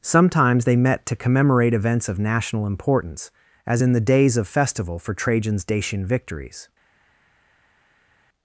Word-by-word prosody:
Sometimes 155 -8 +3
they 125 -1 +2
met 130 +1 +1
to 120 - -3
commemorate 125 -2 +2
events 115 +1 -1
of 100 -2 -6
national 110 0 -2
importance, 100 - -3 0.4
as 120 +2 +1
in 125 -1 +3
the 120 - +2
days 130 +1 +3
of 105 -5 -2
festival 95 -12 -2
for 110 - -7
Trajan's 110 -2 -2
Dacian 100 -2 -4
victories. 80 - -7
115 Hz, 135 wpm, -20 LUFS, 105-130 Hz, 0.4 s, Sometimes